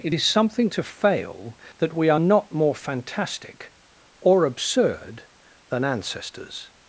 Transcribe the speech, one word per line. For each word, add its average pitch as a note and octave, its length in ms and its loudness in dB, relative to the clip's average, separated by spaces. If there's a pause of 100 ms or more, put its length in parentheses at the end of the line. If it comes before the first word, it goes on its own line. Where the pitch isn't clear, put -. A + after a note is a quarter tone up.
It E3 120 0
is E3 100 -2
something A3 480 2
to E3 140 -4
fail G#2 720 -2 (220)
that E3 160 0
we D#3+ 160 4
are D3+ 100 4
not F#3 320 4
more D3+ 240 2
fantastic - 960 -8 (480)
or F#3 240 6
absurd B2+ 800 -2 (440)
than B2+ 160 -2
ancestors. - 880 -8 (180)